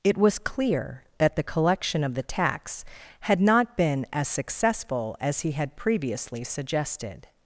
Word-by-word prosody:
It 200 Hz, 0 st, +4 dB
was 210 Hz, 0 st, +5 dB
clear 235 Hz, -, -2 dB, 0.2 s
that 155 Hz, -1 st, +4 dB
the 155 Hz, -, 0 dB
collection 165 Hz, 0 st, +1 dB
of 135 Hz, -3 st, -2 dB
the 130 Hz, -, -2 dB
tax -, -, -2 dB, 0.4 s
had 200 Hz, -3 st, +3 dB
not 230 Hz, +4 st, +5 dB
been 140 Hz, -, +1 dB
as 145 Hz, -1 st, -1 dB
successful 130 Hz, -, -1 dB
as 140 Hz, +1 st, -1 dB
he 165 Hz, -, -1 dB
had 145 Hz, -1 st, -4 dB
previously 125 Hz, -, -2 dB
suggested. 145 Hz, +3 st, -4 dB
150 Hz, 155 wpm, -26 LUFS, 135-200 Hz, 0.4 s, was